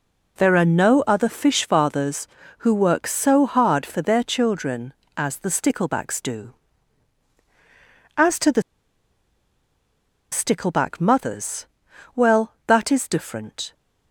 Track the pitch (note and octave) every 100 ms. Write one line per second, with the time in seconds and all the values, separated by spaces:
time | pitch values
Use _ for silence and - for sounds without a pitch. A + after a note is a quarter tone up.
0 | _ _ _ - F#3+ F3+ E3+ E3+ G3 C#4
1 | - G3+ A3+ - C#4+ - - E3 D3 C#3+
2 | C#3 C#3 - _ - - A#3 G#3 F#3+ E3+
3 | - - C#4 C#4 C4+ B3+ A3+ C#3+ - F3+
4 | D#3+ A3+ A#3+ - A#3 G3 C#3+ B2 B2 -
5 | _ - C#3+ - F#3+ D#3 D4 - E3+ A#2+
6 | - - C3+ A2+ A2+ _ _ _ _ _
7 | _ _ _ _ _ _ _ _ _ _
8 | _ - E4 - D#4 A#3+ - _ _ _
9 | _ _ _ _ _ _ _ _ _ _
10 | _ _ _ - - F3+ F3+ E3 D3+ -
11 | F3 C4 - G#2 - - - _ _ -
12 | - - A#3 A3 A3 _ - A3+ - C4+
13 | - D#3 - A2 G#2+ - - _ _ _
14 | _